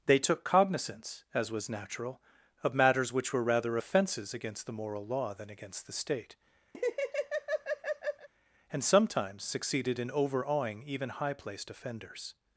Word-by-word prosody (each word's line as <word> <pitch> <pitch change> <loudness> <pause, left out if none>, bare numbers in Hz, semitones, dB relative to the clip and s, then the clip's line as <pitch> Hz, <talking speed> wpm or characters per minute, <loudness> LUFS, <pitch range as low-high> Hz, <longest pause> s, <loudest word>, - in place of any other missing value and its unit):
They 140 -1 +9
took 160 +4 +3
cognizance, 190 +1 +3
as - - 0
was 110 -1 -4
natural, 115 +4 -6 0.4
of - - +1
matters 130 -2 +6
which 130 +1 0
were 125 -3 +2
rather 120 0 +2
offences 120 - +2
against 115 -3 -7
the 125 - -8
moral 105 -2 -6
law 125 -2 -2
than 105 +1 -13
against 105 -1 -10
the - - -12
state, - - -3 2.4
and - - -3
sometimes 115 - +4
succeeded 125 -3 0
in 120 +1 -3
overawing 140 -5 0
even 135 -2 -4
high 145 +1 -3
placed 100 -7 -9
offenders. 110 -7 -10
125 Hz, 140 wpm, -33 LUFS, 110-140 Hz, 2.4 s, They